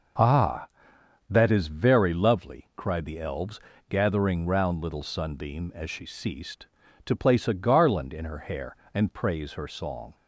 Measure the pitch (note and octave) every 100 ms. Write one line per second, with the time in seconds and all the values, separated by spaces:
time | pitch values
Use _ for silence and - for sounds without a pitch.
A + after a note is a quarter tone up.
0 | _ - A#2 C#3 F2 A#1+ - _ _ _
1 | _ _ _ A2 A2+ G#2+ D#2 D2+ B2 B2+
2 | F#2 E2+ G#2 A2 - C2 _ - G#2 F2
3 | D2+ D#2+ D#2 C#2 F#2+ G#2+ - - _ F#2+
4 | G#2 G2+ G2 F2 E2+ F#2+ F#2 E2+ E2 D2
5 | - - D#2+ C#2+ D2 D2+ F2 E2 D#2+ -
6 | F2 - A2 D2+ - - - _ _ _
7 | - A#2+ C3+ B2+ - F#2+ A2+ C#3+ E3 F#2
8 | C2 D#2 D#2+ D2+ - D2+ B1+ - _ G2+
9 | G#2 - G#2+ D#2+ D2 - D2 - D#2+ B1
10 | A1+ -